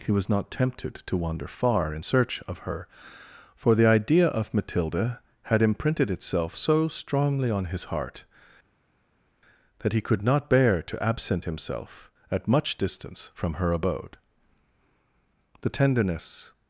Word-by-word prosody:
He -, -, 0 dB
was 100 Hz, -1 st, +1 dB
not 100 Hz, -2 st, 0 dB
tempted 130 Hz, 0 st, -2 dB
to 95 Hz, -, -4 dB
wander 80 Hz, -3 st, -4 dB
far 105 Hz, -11 st, 0 dB
in 80 Hz, +1 st, -8 dB
search 125 Hz, +8 st, +1 dB
of -, -, -9 dB
her, -, -, -7 dB, 0.7 s
for 115 Hz, -, +4 dB
the 115 Hz, +1 st, +6 dB
idea 110 Hz, +11 st, +6 dB
of 110 Hz, -6 st, -4 dB
Matilda 100 Hz, +4 st, -1 dB, 0.2 s
had 110 Hz, -1 st, +2 dB
imprinted 110 Hz, +4 st, +2 dB
itself 85 Hz, -2 st, -1 dB
so 155 Hz, +1 st, +3 dB
strongly 140 Hz, -4 st, 0 dB
on 100 Hz, -3 st, -1 dB
his 90 Hz, +1 st, -5 dB
heart, -, -, -6 dB, 1.6 s
that -, -, -1 dB
he 110 Hz, -, +2 dB
could 105 Hz, -2 st, 0 dB
not 135 Hz, +6 st, +2 dB
bear 125 Hz, -, +5 dB
to -, -, -8 dB
absent 110 Hz, -5 st, -1 dB
himself 80 Hz, -3 st, -6 dB, 0.2 s
at -, -, -3 dB
much -, -, +3 dB
distance -, -, -4 dB
from 85 Hz, -3 st, -4 dB
her 85 Hz, +2 st, 0 dB
abode. 85 Hz, -1 st, -3 dB, 1.4 s
The -, -, -2 dB
tenderness 115 Hz, -, 0 dB
110 Hz, 145 wpm, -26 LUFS, 90-130 Hz, 1.6 s, the